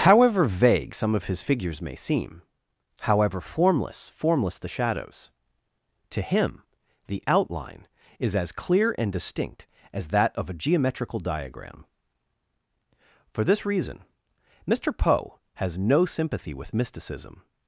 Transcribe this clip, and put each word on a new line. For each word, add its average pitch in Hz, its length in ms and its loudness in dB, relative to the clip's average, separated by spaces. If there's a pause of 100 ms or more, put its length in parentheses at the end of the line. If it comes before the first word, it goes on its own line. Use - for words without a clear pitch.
However 214 360 6
vague 92 500 4
some 110 200 0
of 104 120 0
his 92 160 -4
figures 92 400 -2
may 71 160 -8
seem, 90 460 -4 (580)
however 104 400 2
formless 160 680 0
formless 147 480 0
the - 160 -10
shadows, 110 600 -4 (760)
to 107 100 -2
him 156 420 -2 (460)
the 98 180 -4
outline - 640 -2 (320)
is 101 160 0
as 87 160 -2
clear 208 440 2
and 104 140 0
distinct - 560 -6 (260)
as 87 160 -6
that 104 280 2
of 90 120 -4
a 85 100 -8
geometrical 131 600 0
diagram. 67 680 -8 (1500)
For 113 80 -2
this 180 220 2
reason 143 400 -4 (600)
Mister 240 280 0
Poe - 480 0 (140)
has 90 220 -2
no 127 280 4
sympathy 143 500 -4
with 67 180 -10
Mysticism. 82 680 -6 (240)